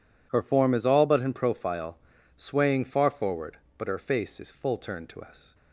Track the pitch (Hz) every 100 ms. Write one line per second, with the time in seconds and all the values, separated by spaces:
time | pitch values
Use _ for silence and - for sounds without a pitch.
0 | _ _ _ 120 - 135 131 120 120 143
1 | 151 143 131 127 123 107 92 85 82 -
2 | _ _ _ _ - 139 143 135 123 139
3 | 143 - 101 85 78 - _ - 101 95
4 | - 131 95 - - - 139 113 - 90
5 | 80 - - - - _ _